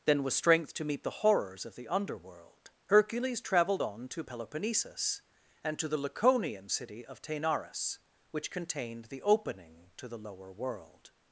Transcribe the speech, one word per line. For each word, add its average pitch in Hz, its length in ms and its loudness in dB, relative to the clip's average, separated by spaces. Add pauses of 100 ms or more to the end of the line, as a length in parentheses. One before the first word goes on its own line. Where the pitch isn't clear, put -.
Then, 143 180 6
with 131 100 0
strength 165 420 4
to - 80 -4
meet 147 200 -2
the - 180 -4
horrors 110 440 4
of 113 100 -12
the 123 120 -10
underworld, 95 840 -6 (160)
Hercules 226 520 4
traveled 175 440 2
on 117 280 -4
to 160 140 -6
Peloponnesus, 131 1000 -4 (420)
and 156 160 -2
to 160 80 -2
the 147 100 0
Laconian 139 720 2
city 113 360 -6
of 131 160 -14
Taenarus, 151 800 -2 (320)
which 151 200 -4
contained 120 540 -6
the 135 160 -10
opening 117 760 0
to 127 100 -12
the 113 100 -8
lower 95 340 -10
world. 98 600 -8 (200)